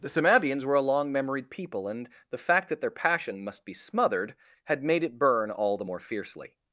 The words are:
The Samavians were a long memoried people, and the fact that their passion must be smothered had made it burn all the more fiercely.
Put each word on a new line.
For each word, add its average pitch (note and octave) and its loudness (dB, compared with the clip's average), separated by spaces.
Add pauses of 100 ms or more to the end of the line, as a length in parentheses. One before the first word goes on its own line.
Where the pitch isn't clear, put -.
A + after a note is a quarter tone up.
The - -10
Samavians D#3 4
were C3+ 0
a C#3+ 6
long C#3 2
memoried C3+ -2
people, A#2+ -6
and A#2 -8 (220)
the - -8
fact F3+ 2
that D#3 -4
their B2 -2
passion A#2+ -2
must G2+ -10
be F#2 -10
smothered B2+ -2 (280)
had C#3 -4
made D#3+ 2
it A#2+ -6
burn A#2 4
all G#2 0
the G2+ -6
more F2+ -6
fiercely. F2+ -10 (140)